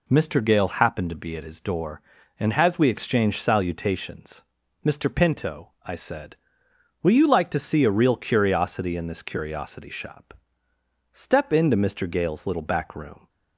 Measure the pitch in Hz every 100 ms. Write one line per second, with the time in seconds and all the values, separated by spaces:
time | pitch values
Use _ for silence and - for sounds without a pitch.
0 | _ 139 160 135 107 107 95 - 117 -
1 | 87 82 82 80 80 78 - 85 80 76
2 | _ _ _ _ 107 110 175 175 147 107
3 | - 123 107 - - 110 90 82 104 92
4 | - 82 - - _ _ _ _ 151 147
5 | 135 - 170 147 92 73 - _ - 87
6 | - 78 69 - _ _ _ _ _ _
7 | 165 240 311 226 175 147 - 156 120 98
8 | 127 117 - 113 101 90 90 - 90 85
9 | 85 82 - - 76 76 78 - 71 -
10 | - - _ - _ _ _ _ _ _
11 | _ - - 269 277 156 160 104 98 -
12 | 90 90 85 78 - 85 78 85 - 78
13 | 76 - _ _ _